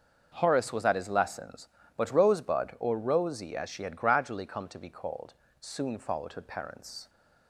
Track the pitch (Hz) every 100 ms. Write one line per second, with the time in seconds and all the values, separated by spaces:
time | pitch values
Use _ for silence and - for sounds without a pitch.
0 | _ _ _ - 175 139 - 113 110 95
1 | 92 101 101 - - - - _ _ -
2 | 113 139 202 190 131 73 64 - 120 110
3 | 113 160 175 127 82 - - - 95 80
4 | 117 131 127 104 92 110 95 87 87 -
5 | 87 - - _ _ _ - - 135 107
6 | - 80 82 - - - 73 - - -
7 | - _ _ _